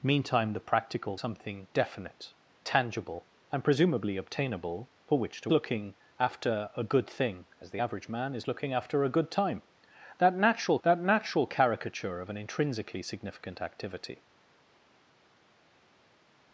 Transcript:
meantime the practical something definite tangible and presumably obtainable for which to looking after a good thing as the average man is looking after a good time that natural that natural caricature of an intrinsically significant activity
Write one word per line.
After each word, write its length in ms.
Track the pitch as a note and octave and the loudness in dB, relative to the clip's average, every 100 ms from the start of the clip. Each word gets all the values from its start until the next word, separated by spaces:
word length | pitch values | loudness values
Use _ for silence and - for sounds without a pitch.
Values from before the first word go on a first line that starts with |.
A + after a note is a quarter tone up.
meantime 500 | C3 C#3+ C3 B2 A2 | 4 2 4 2 2
the 60 | G#2+ | -2
practical 600 | - A2+ - A#2 - | 0 0 0 -6 -6
something 540 | G2 B2 G2 - G2+ G2 | -6 -6 -6 -10 -12 -4
definite 600 | - A#2+ - F2+ _ - _ _ _ | -2 -2 -4 -12 _ -20 _ _ _
tangible 640 | - C#3 A#2+ A2 - E2+ - _ _ | 0 0 0 -4 -6 -10 -12 _ _
and 100 | C#3 | 0
presumably 540 | D3+ C3+ F3 B2 G2+ F#2+ | 2 4 4 4 0 -4
obtainable 760 | F#2+ - C3+ F#2+ E2+ F2 B2 _ _ | -4 -4 -4 -4 -6 -8 -10 _ _
for 140 | D3 | 0
which 200 | G#2 - | 2 -4
to 100 | - | 2
looking 440 | D#3+ - A2+ G#2 - _ - | 2 2 -4 -4 -14 _ -2
after 520 | B2+ - C3 A2 G#2 | -2 0 0 0 -2
a 80 | - | -6
good 240 | A2+ C3+ A2+ | 2 2 2
thing 380 | - B2+ F#2 - _ | -2 -4 -4 -16 _
as 100 | F2+ | -10
the 120 | G2+ | -4
average 280 | A#2+ G2+ - | -2 -4 -6
man 280 | A#2 C3+ B2 | -6 -4 -6
is 100 | A#2 | -6
looking 260 | B2 C#3+ | -4 -2
after 320 | B2+ - C#3+ | -2 0 0
a 60 | C3+ | 2
good 220 | D#3+ D#3 | 2 0
time 320 | - G3 G#2+ _ _ _ - - - | 0 0 -2 _ _ _ -20 -20 2
that 160 | F3+ F#3 | 2 6
natural 420 | G3 - - D3 | 2 4 2 4
that 160 | E3+ E3+ | 4 4
natural 440 | F3+ G#3 - E3 | 4 2 2 0
caricature 760 | B2 - B2+ A2 A2+ - G2+ F2 | 0 4 4 4 -4 -6 -6 -6
of 80 | G2 | -6
an 80 | G#2 | -8
intrinsically 640 | G#2 - D3 A2 G2+ F#2+ | -6 -2 0 0 -6 -8
significant 580 | - G#2 G2+ - - F2+ | -8 -8 -8 -10 -12 -8
activity 640 | F2 - G#2 F#2 - - _ _ _ _ _ _ _ _ _ _ _ _ _ _ _ _ _ _ _ _ _ _ _ | -10 -8 -10 -10 -12 -16 _ _ _ _ _ _ _ _ _ _ _ _ _ _ _ _ _ _ _ _ _ _ _